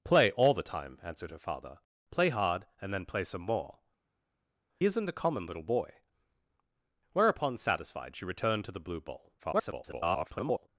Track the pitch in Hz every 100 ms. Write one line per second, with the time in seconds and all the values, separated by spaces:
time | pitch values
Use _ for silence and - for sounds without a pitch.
0 | - 170 107 - 135 120 - 85 71 65
1 | 85 82 85 78 - 71 64 69 _ _
2 | _ - 180 113 95 90 - _ 98 98
3 | 90 104 90 92 90 110 71 - _ _
4 | _ _ _ _ _ _ _ _ 196 214
5 | 202 - 170 127 85 82 80 120 - -
6 | _ _ _ _ _ _ _ _ _ _
7 | _ 180 220 - 143 120 - 85 82 -
8 | 65 - 90 90 113 107 101 92 80 85
9 | 73 64 _ _ - - - - - -
10 | - 92 - - 135 120 _